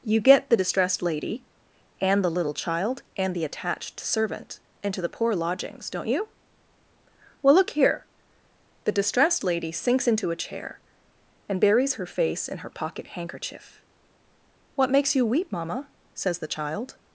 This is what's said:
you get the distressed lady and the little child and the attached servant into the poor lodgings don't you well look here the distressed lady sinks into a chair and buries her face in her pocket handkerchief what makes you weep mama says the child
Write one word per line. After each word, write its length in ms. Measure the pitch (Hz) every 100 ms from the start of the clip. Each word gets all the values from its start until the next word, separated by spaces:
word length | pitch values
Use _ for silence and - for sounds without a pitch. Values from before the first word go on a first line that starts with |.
you 160 | 220 220
get 300 | 220 269 -
the 80 | 208
distressed 460 | 185 208 185 -
lady 420 | 175 151 135 226 _ _ _ _ _ _
and 240 | 190 202
the 60 | 180
little 240 | 170 151
child 480 | 151 - 165 208 262 _ -
and 180 | 190
the 80 | 170
attached 560 | 160 - 180 - - -
servant 640 | - 220 214 165 - - _ _
into 200 | 202 190
the 80 | 165
poor 280 | - 233
lodgings 540 | 190 165 185 - - -
don't 200 | 180 185
you 200 | 285 427 _ _ _ _ _ _ _ _ _ - _
well 120 | 269
look 160 | 320 370
here 360 | 302 233 - - _ _ _ _ _ _ _
the 80 | -
distressed 500 | 190 196 247 311 -
lady 300 | 190 170 165
sinks 340 | 165 - 262 254
into 240 | 220 175
a 60 | 165
chair 460 | - - - - _ _ _ _ _ _ -
and 140 | 185
buries 320 | 202 220 269
her 120 | - 175
face 400 | - 160 160 -
in 120 | 165
her 100 | 160
pocket 400 | - 160 - -
handkerchief 720 | - 170 - - - - - _ _ _ _ _ _ _ _ _
what 160 | - 262
makes 260 | 269 285 269
you 80 |
weep 260 | 226 269 392
mama 380 | 180 165 208 294 _ _
says 260 | - 190 170
the 80 | 151
child 500 | - 147 165 254 - _